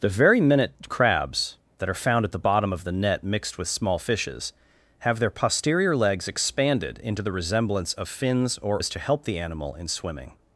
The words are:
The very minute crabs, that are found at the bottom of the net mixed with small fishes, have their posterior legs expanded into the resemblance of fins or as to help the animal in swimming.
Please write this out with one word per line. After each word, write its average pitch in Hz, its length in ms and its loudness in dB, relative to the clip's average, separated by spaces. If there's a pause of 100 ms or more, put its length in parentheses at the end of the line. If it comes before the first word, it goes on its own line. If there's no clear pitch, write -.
The 107 80 2
very 160 320 6
minute 139 320 4 (160)
crabs, 78 680 0 (200)
that 92 120 -4
are 95 60 -2
found 117 300 2
at 101 60 -4
the 87 140 -8
bottom 101 260 4
of 87 120 -6
the 90 80 -6
net 95 320 0
mixed 101 340 -4
with 92 100 -6
small 92 300 -2
fishes, 82 540 -4 (480)
have 117 200 0
their 113 120 2
posterior 165 640 2
legs 101 320 2
expanded 104 760 0
into 107 200 -2
the 101 80 -2
resemblance 95 640 0
of 95 160 -6
fins 127 500 0
or 104 200 0
as - 120 -2
to 92 100 -8
help 147 260 0
the 98 120 -2
animal 80 360 -6
in 82 140 -10
swimming. 71 440 -8 (240)